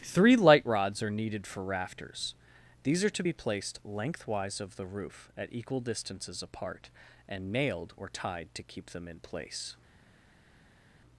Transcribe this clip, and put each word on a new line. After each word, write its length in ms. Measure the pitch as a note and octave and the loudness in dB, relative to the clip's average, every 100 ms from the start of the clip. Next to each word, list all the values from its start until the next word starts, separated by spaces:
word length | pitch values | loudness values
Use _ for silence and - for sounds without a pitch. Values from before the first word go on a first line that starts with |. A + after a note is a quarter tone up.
Three 320 | - - A3 | 0 8 10
light 300 | B3 E3+ D3 | 10 12 10
rods 380 | A#2+ G#2+ G2 G2+ | 8 2 2 0
are 80 | G#2+ | -2
needed 340 | G#2+ A2 G#2 | -2 -2 -4
for 180 | F#2+ G#2 | -6 -6
rafters. 720 | F#2+ F#2+ F#2 - C#2 - - - - - - - | -4 -2 -4 -8 -14 -8 -10 -10 -20 -20 -20 -6
These 200 | C3 E3+ | -2 2
are 60 | G3+ | 0
to 120 | - | 0
be 120 | F3 | -2
placed 480 | D#3 A#2+ G2+ - - | -2 -2 -2 -6 -12
lengthwise 760 | G#2 G#2 A#2+ - - G#2 G2 - | -10 -4 -4 -4 -4 -2 -2 -6
of 160 | G2 - | -10 -8
the 80 | |
roof 440 | F#2 G2+ E2+ - - - | -8 -6 -8 -10 -16 -10
at 120 | G2+ | -8
equal 300 | A#2+ - C3 | -8 -4 -4
distances 600 | B2 G#2+ - G2 - F2+ | -2 -6 -6 -10 -10 -10
apart, 480 | F2+ - F#2+ - - - - - - | -12 -8 -8 -10 -16 -20 -20 -20 -10
and 240 | G2 F#2+ | -8 -2
nailed 440 | A#2 C#3+ F2 E2+ - | 0 0 -2 -8 -12
or 140 | G2 | -12
tied 440 | - G#2+ F2 E2 - | -6 -6 -6 -8 -14
to 60 | |
keep 280 | - - - | -12 -14 -12
them 180 | F2 E2+ | -12 -12
in 120 | E2 | -14
place. 560 | - F2 - - - - - - - - - - - - - - - - - | -10 -10 -8 -10 -12 -14 -20 -20 -20 -20 -20 -20 -20 -20 -20 -20 -20 -20 -20